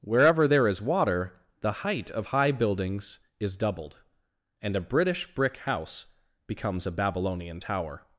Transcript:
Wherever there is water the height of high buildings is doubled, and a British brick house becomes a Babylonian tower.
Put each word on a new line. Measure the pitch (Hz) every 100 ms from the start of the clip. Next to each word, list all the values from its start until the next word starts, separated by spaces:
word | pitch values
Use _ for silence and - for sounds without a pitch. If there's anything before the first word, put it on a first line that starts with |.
Wherever | 101 117 151 160 147
there | 143 113
is | 95
water | 110 185 131 90 92 - _ _
the | 107 104
height | 202 175 -
of | -
high | 104 135 143
buildings | 131 110 98 92 98 - - _ _
is | 104 95
doubled, | 107 90 76 - _ _ _ _ _ _
and | 104 98
a |
British | 87 135 180 175 -
brick | - 135 -
house | - 104 80 - - _ _ _ -
becomes | - 110 92 92
a |
Babylonian | 87 101 92 95 90 85 82
tower. | - 98 80 71 _